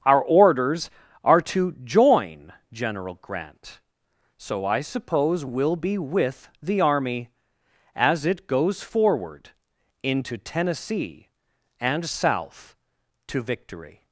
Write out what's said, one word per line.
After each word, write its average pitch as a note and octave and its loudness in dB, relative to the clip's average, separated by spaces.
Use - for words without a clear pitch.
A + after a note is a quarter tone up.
Our C3+ 6
orders D#3+ 4
are E3 6
to F3+ -2
'join A#2+ 2
General G#2 -6
Grant,' - -12
so G2 -6
I G#2+ 0
suppose D#3 -2
will C3+ -2
be F#3+ -4
with C#3+ -2
the F#3+ -4
army C3 0
as C#3 0
it F#3 -2
goes D3+ 0
forward A#2 -2
into C3 -4
Tennessee E3 -6
and D3 -4
South - -4
to C3 -6
victory. F#2 -12